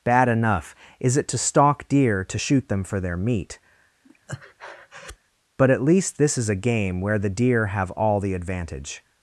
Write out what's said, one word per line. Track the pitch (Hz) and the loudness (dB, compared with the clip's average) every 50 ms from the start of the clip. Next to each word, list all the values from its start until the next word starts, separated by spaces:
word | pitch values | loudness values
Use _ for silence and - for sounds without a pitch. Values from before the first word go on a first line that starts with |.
| _ | _
Bad | 120 120 127 127 123 | 4 4 4 4 4
enough | 117 113 117 113 101 85 - - - _ - - _ _ | 2 2 2 2 0 0 -4 -8 -20 _ -20 -20 _ _
is | - 127 120 | -2 0 0
it | 147 - - | 0 -2 -2
to | - | -6
stalk | 120 - - - 160 139 147 143 - - | -4 -4 0 2 4 4 4 2 0 -4
deer | _ 135 139 135 117 104 95 92 | _ 2 2 4 2 2 0 -2
to | - - | -4 -6
shoot | 113 - - 143 131 - - | -8 0 2 2 0 2 0
them | 104 98 92 | -4 -4 -2
for | - - 98 | -4 -4 -4
their | 90 90 85 | -4 -4 -4
meat, | 87 92 117 123 98 - _ - _ _ _ _ _ _ _ _ _ _ _ _ _ _ - - - - - _ _ - - - - - _ - - - - - _ _ _ _ _ _ _ _ | -4 -2 -2 -2 -2 -4 _ -14 _ _ _ _ _ _ _ _ _ _ _ _ _ _ -16 -16 -16 -16 -20 _ _ -20 -20 -20 -20 -20 _ -20 -20 -20 -20 -20 _ _ _ _ _ _ _ _
but | - 135 127 | 2 4 4
at | 131 104 | 4 4
least | 123 151 170 196 175 - - | 4 4 4 4 2 -2 0
this | - 143 147 - | 0 0 0 0
is | 131 117 | -2 -2
a | 104 107 | -2 -2
game | 92 95 123 117 110 101 92 90 90 | 0 0 0 0 0 0 -2 -2 -2
where | 95 104 107 | -2 -2 -2
the | 107 101 104 | 0 -2 -4
deer | 92 104 120 127 123 113 110 | -2 0 2 2 2 2 0
have | 95 98 104 92 87 | 0 -2 -4 -4 -4
all | - - 110 107 104 101 | -4 -2 0 0 0 0
the | 95 98 92 | -2 -2 -4
advantage. | 90 87 90 92 90 85 76 - 67 69 - - - _ _ _ _ | -4 -6 -6 -6 -6 -6 -8 -10 -12 -12 -12 -16 -16 _ _ _ _